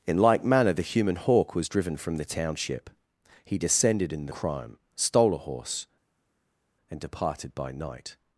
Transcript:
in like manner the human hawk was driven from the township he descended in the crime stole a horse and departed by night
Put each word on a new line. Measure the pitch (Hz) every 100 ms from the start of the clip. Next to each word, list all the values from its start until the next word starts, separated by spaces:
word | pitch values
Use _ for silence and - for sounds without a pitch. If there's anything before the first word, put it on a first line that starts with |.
| -
in | 85
like | 113 113
manner | 113 131 113
the | 85
human | 85 117 101
hawk | 87 - 120 85
was | 90 80
driven | 101 87 73
from | - 80
the |
township | 73 - 82 76 - 65 - _ _ _ _ -
he | - 98
descended | 85 - 117 107 87
in | 76 71
the |
crime | - 87 71 57 52 _
stole | - - 120 113
a | 78
horse | 78 64 - - - _ _ _ _ _ _ _ _ _ _
and | 78
departed | 73 - 85 73 67
by | 71 67
night | 67 76 64 - - _